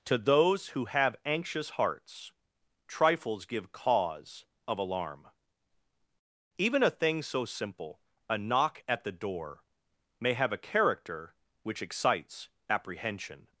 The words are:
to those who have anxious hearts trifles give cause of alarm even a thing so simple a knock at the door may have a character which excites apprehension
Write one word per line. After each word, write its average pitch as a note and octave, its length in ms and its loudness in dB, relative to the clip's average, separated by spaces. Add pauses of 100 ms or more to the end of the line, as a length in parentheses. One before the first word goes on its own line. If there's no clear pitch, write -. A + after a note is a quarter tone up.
to C3 120 2
those D3+ 520 4
who B2+ 160 -4
have C3+ 300 2 (100)
anxious D#3 460 -4
hearts - 640 -4 (540)
trifles C#3 580 0
give G#2 260 -6
cause F2 760 -2 (220)
of A2+ 100 -2
alarm F#2 500 -4 (1300)
even A#3 260 2
a G3+ 60 6
thing D#3+ 320 0
so C3 240 -2
simple F2+ 540 -8 (300)
a A2 80 0
knock B2 500 2
at A#2+ 160 -2
the G#2 80 -4
door E2+ 520 -6 (560)
may B2 140 0
have A#2 200 0
a G2+ 40 -4
character G2 760 -2 (280)
which A2 180 -6
excites - 680 -2 (200)
apprehension G2 800 -4 (120)